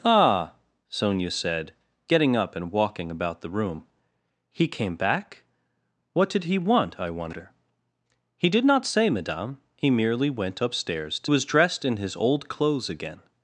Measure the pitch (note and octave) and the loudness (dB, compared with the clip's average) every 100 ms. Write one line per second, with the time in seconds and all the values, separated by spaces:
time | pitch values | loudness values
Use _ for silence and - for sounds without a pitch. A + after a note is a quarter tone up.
0 | A#3 A3 D3+ F#2+ E2 _ _ _ _ - | 6 6 6 4 -2 _ _ _ _ -2
1 | G#2 F#2+ F2 - F2+ E2 D#2 _ _ _ | 0 2 0 -2 -4 -4 -6 _ _ _
2 | - E3 C#3+ A#2+ F#2 F2+ F2 G#2 G#2+ - | 0 2 4 2 0 -4 -4 0 0 -2
3 | E2+ E2 F2 E2 F2 G2+ G2+ D#2+ - _ | -8 -4 -4 -4 -6 -4 -4 -6 -12 _
4 | _ _ _ _ _ - E3+ - G2+ E2+ | _ _ _ _ _ -2 -2 0 -4 0
5 | F#2+ D#3 - - _ _ _ _ _ _ | 0 0 -4 -20 _ _ _ _ _ _
6 | _ E3 F#3+ G3+ E3+ F#3+ F3 A#3+ A#2+ - | _ 0 0 0 0 -2 2 2 2 -4
7 | F2+ E2+ E2 E2+ - _ _ _ _ _ | -6 -6 -8 -10 -16 _ _ _ _ _
8 | _ _ _ _ F3+ G#3 C4+ C#4 - G#3+ | _ _ _ _ 0 4 4 2 2 2
9 | A3+ G#2+ D#2+ D#2+ A2+ C3+ _ _ C#3+ A#2+ | 2 0 -4 -6 -8 -10 _ _ 2 4
10 | A2 A#2+ C#3+ B2 F#2+ - A#2+ - - - | 2 0 -2 -2 -4 -2 -4 -2 -4 -6
11 | D#2 - - C#3+ - D3+ F3 - C#3 A2 | -6 -6 0 0 2 2 2 0 -4 -4
12 | F#2+ - A#2 D3+ - - D3+ C#3+ - D#2+ | -6 -2 0 0 -4 -2 -2 -2 -6 -10
13 | D#2 E2 _ _ | -10 -12 _ _